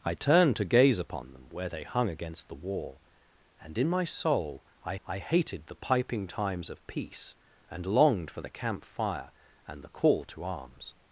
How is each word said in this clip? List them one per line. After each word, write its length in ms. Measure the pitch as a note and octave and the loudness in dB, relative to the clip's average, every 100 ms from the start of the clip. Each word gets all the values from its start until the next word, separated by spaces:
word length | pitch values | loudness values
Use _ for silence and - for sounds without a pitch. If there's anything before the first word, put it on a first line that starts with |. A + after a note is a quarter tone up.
I 120 | - | -2
turned 400 | D#2+ - E3 E3+ | 0 6 6 6
to 100 | A2+ | 4
gaze 320 | F#2 A#2+ C#3 G2 | 4 8 8 4
upon 340 | E2 D2 B1+ | -2 -6 -8
them 140 | C2 C2 | -16 -10
where 200 | E2 F2+ | -6 -6
they 140 | D#2+ | -6
hung 260 | D#2 B2 A2 | -4 -2 0
against 400 | D#2+ E2 E2+ - | -2 -6 -8 -10
the 60 | |
wall, 460 | C#2+ F2 F#2+ C#2+ C#2 _ _ _ _ _ _ | -8 -6 -6 -6 -12 _ _ _ _ _ _
and 160 | D#2 D#2+ | -8 -2
in 100 | D3+ | 0
my 160 | F3+ | 0
soul 600 | F3 - E3 B2 D#2 C2+ _ _ | -2 -2 2 2 0 -8 _ _
I 120 | E2+ F#2+ - | -8 -8 -6
I 120 | F#2+ | -8
hated 500 | - F3 - E2+ D#2 | 2 2 2 -4 -10
the 80 | |
piping 540 | - - B2+ B2+ A2+ F#2+ | -14 0 0 2 -4 -4
times 420 | - G2+ F#2 E2 | -2 -2 -2 -6
of 160 | E2+ - | -10 -8
peace, 480 | - G2+ - - - _ _ _ | -8 -8 -8 -10 -14 _ _ _
and 180 | F2 F2+ | -8 0
longed 440 | A2+ D3 G2+ D#2+ | 6 6 4 -2
for 100 | - | -8
the 100 | D2 | -10
camp 340 | - A#2+ F#2+ | -6 -4 -4
fire 480 | - - G#2+ D#2+ - _ _ _ - | -8 -4 -2 -2 -8 _ _ _ -14
and 160 | D2 | -12
the 60 | C#2 | -14
call 360 | - D#3+ F#2+ C#2+ | 2 2 2 -2
to 180 | - | -8
arms. 500 | F2+ E2 B1+ A#1 - - _ | -6 -6 -8 -16 -18 -20 _